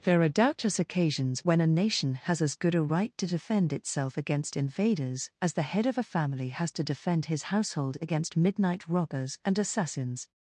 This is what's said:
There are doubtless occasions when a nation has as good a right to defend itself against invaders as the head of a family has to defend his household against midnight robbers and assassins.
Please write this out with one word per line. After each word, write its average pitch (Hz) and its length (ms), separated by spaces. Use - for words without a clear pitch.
There 175 200
are 160 60
doubtless 226 500
occasions 143 640
when 165 160
a 165 60
nation 160 480
has 156 260
as 151 140
good 170 180
a 170 80
right 160 380
to 196 80
defend 180 440
itself 135 460
against 147 400
invaders 139 720
as 170 100
the 156 160
head 214 160
of 262 140
a 240 40
family 139 460
has 151 220
to - 120
defend 151 420
his 156 180
household 147 580
against 165 360
midnight 185 520
robbers 151 560
and 190 140
assassins. 143 680